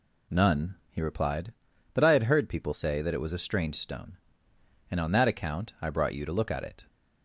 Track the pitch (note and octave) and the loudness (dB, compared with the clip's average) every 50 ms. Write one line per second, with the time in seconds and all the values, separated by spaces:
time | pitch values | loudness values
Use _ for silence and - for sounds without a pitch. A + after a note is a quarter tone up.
0 | _ _ _ _ _ _ E2+ F2 G2 G2+ D#2+ C#2+ D#2 F2+ G2 _ _ _ _ - | _ _ _ _ _ _ 2 4 6 6 4 2 0 -4 -8 _ _ _ _ -2
1 | D#2+ D#2 - - D#2 C#2+ D2 D#2 F2+ A2+ - _ _ _ _ _ _ _ _ B2+ | -2 -2 -2 -2 -2 -2 -2 -4 -6 -10 -16 _ _ _ _ _ _ _ _ 4
2 | C#3+ D#3+ D#3 C3+ A2+ A2+ D3 D#3 A#2 - - D#2+ - D2 D2 - - D#2 D2 D2+ | 4 6 6 4 4 4 2 2 2 0 -6 -4 -4 -4 -4 -2 -2 -2 -2 0
3 | D2+ E2+ D#2 C2 C#2+ D#2+ E2+ F2 - - - G2 E2 D2+ D2 - - - C#2+ - | -2 -2 -2 -2 -4 -4 -4 -6 -4 -2 -2 -2 -2 -2 -4 -6 -8 -8 -10 -10
4 | - F2 F2+ _ _ _ _ _ _ _ _ _ _ _ _ _ _ _ G2 F2 | -10 -16 -20 _ _ _ _ _ _ _ _ _ _ _ _ _ _ _ -4 -2
5 | D#2+ D#2+ F#2 A#2 B2+ A#2+ - - - D#2+ D2 E2+ A2 - _ _ D#2+ D#2 D2 D#2+ | 0 2 2 4 4 2 0 -2 -4 -4 -4 -4 -6 -8 _ _ -6 -4 0 0
6 | D2+ A#1+ B1+ C#2+ D2 D2 E2 G#2 A2+ - D#2+ C2 G1+ G1+ - - - _ _ _ | 0 0 0 -4 -6 -2 -2 -2 -2 -2 -4 -6 -6 -10 -12 -16 -20 _ _ _
7 | _ _ _ _ | _ _ _ _